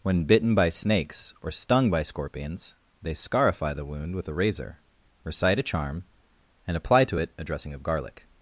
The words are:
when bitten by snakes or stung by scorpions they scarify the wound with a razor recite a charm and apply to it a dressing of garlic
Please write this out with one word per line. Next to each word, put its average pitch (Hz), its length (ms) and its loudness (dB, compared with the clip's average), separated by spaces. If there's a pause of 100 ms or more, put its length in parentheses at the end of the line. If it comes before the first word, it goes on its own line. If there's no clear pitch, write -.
when 92 200 2
bitten 110 320 4
by 90 140 4
snakes - 720 -2
or 80 80 -6
stung 127 400 2
by 82 100 2
scorpions 73 720 -6 (300)
they 82 100 -4
scarify 90 640 0
the 71 100 -8
wound 76 300 -8
with 92 120 -6
a 76 60 -8
razor 78 460 -2 (440)
recite 92 360 2
a 135 40 -4
charm 78 420 -4 (600)
and 87 100 -2
apply 127 300 4
to 87 140 -2
it 82 180 -2
a 80 80 -10
dressing 73 300 -6
of 69 80 -14
garlic 76 460 -4 (140)